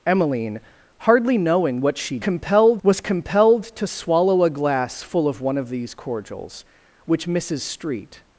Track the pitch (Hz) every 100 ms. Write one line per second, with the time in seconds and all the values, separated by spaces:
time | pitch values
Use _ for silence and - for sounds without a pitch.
0 | 170 190 156 127 113 107 - _ _ _
1 | - 240 233 240 165 175 165 127 139 139
2 | - 127 196 175 160 202 226 226 190 196
3 | - 185 - 202 220 233 190 - 202 -
4 | - 165 185 185 170 143 147 135 123 -
5 | - 180 147 120 131 139 120 127 120 -
6 | - 113 101 - 87 - - _ _ _
7 | - 160 175 175 - 165 - - 165 117
8 | - - _